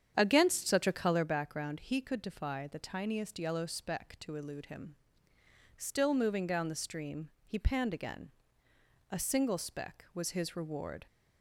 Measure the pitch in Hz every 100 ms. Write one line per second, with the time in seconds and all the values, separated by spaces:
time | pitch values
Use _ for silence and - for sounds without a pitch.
0 | _ - 208 285 359 - - 190 - 180
1 | 180 170 156 151 147 151 147 151 - 262
2 | 254 254 190 - 147 139 143 156 - 190
3 | 208 220 214 - 160 165 165 - - 165
4 | - - - 151 147 143 - 147 - 143
5 | _ _ _ _ _ - - - - -
6 | 285 277 220 202 180 175 165 156 - 165
7 | 147 143 156 _ - 214 - 269 247 175
8 | 123 - - _ _ _ _ _ _ _
9 | _ 180 - 269 269 180 - - - -
10 | - 175 170 180 165 180 156 151 82 71
11 | - _ _ _